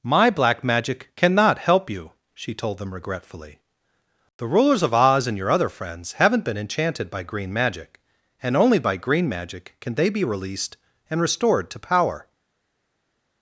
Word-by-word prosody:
"My 205 - +5
black 120 - +1
magic 125 +1 -2
cannot 200 +4 +4
help 185 +2 +2
you," 85 -5 -10 0.2
she - - -10
told 105 -4 -6
them 100 -2 -9
regretfully. 75 -3 -11 0.8
"The 120 - -7
rulers 270 - +4
of 155 -8 +1
Oz 130 +2 +5
and 110 -4 -3
your 95 +1 -2
other - - +2
friends 85 +1 -10
haven't 210 +7 +3
been 115 - -4
enchanted 145 +10 -4
by 100 - -7
green 95 +1 -8
magic, 115 -7 -3 0.4
and 125 +2 -1
only 235 +1 +5
by 95 - -1
green 145 - 0
magic 90 0 -10
can 120 - -7
they 160 - +2
be 215 -2 -3
released 95 - -5 0.3
and 160 +1 -2
restored 215 +7 +1
to - - -11
power. 180 -1 0
125 Hz, 165 wpm, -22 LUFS, -, 0.8 s, My